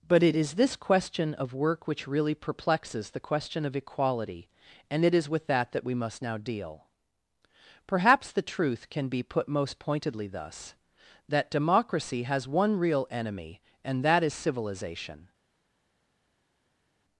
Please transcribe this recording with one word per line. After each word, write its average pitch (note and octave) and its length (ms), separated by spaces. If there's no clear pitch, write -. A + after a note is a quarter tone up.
But E3+ 160
it D#3+ 120
is D3+ 200
this B3+ 200
question F3+ 600
of B2+ 180
work D#3 340
which D3+ 200
really D3+ 280
perplexes - 760
the - 80
question D3+ 460
of C3+ 100
equality; A#2+ 760
and D#3 160
it E3+ 80
is D#3+ 160
with D#3 180
that B2 240
that - 120
we B2+ 120
must A#2 280
now A#2 160
deal. G2+ 480
Perhaps G3+ 460
the F#3+ 120
truth - 460
can C#3 200
be B2 140
put - 260
most C#3+ 280
pointedly C3+ 520
thus: D#2+ 460
that D3 240
democracy D#3 720
has C3+ 240
one G3 300
real D#3+ 340
enemy, G2+ 500
and C3 220
that E3+ 180
is D3+ 100
civilization. G2 920